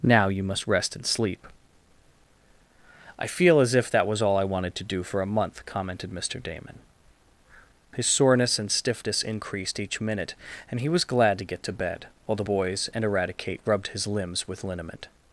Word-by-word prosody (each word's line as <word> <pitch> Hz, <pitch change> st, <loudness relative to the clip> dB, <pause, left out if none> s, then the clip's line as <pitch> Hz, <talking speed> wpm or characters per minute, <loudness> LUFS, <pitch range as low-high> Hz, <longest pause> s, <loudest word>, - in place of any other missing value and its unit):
Now 115 Hz, -6 st, +7 dB
you 95 Hz, 0 st, -2 dB
must 95 Hz, +1 st, -3 dB
rest -, -, +2 dB
and -, -, -13 dB
sleep." -, -, 0 dB, 1.7 s
"I -, -, -3 dB
feel 175 Hz, -4 st, +6 dB
as 130 Hz, -1 st, +4 dB
if 125 Hz, -2 st, +3 dB
that -, -, +4 dB
was 105 Hz, 0 st, -1 dB
all 100 Hz, -3 st, +3 dB
I 95 Hz, 0 st, +1 dB
wanted 90 Hz, -2 st, -3 dB
to -, -, -6 dB
do 95 Hz, -2 st, -4 dB
for 100 Hz, +2 st, -3 dB
a 95 Hz, -, -3 dB
month," 105 Hz, +1 st, -2 dB
commented 95 Hz, -1 st, -7 dB
Mister 90 Hz, -2 st, -4 dB
Damon. -, -, -12 dB, 1.1 s
His 125 Hz, -, -1 dB
soreness 125 Hz, -3 st, +6 dB
and 105 Hz, -2 st, -5 dB
stiffness 115 Hz, -4 st, +1 dB
increased 100 Hz, -3 st, -5 dB
each 100 Hz, +1 st, -4 dB
minute, 110 Hz, -5 st, -3 dB, 0.4 s
and 120 Hz, -, -3 dB
he 140 Hz, +5 st, -2 dB
was 175 Hz, +1 st, +4 dB
glad 115 Hz, -6 st, +4 dB
to 95 Hz, -, -8 dB
get -, -, -8 dB
to -, -, -5 dB
bed, -, -, -5 dB, 0.2 s
while 110 Hz, -, -1 dB
the 105 Hz, -, -3 dB
boys 100 Hz, -2 st, -1 dB
and 115 Hz, -, -3 dB
Eradicate 95 Hz, -4 st, -2 dB
rubbed 105 Hz, -3 st, +1 dB
his 100 Hz, -2 st, -3 dB
limbs 95 Hz, -4 st, -3 dB
with 95 Hz, -, -10 dB
liniment. 85 Hz, -3 st, -9 dB
100 Hz, 190 wpm, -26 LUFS, 95-115 Hz, 1.7 s, Now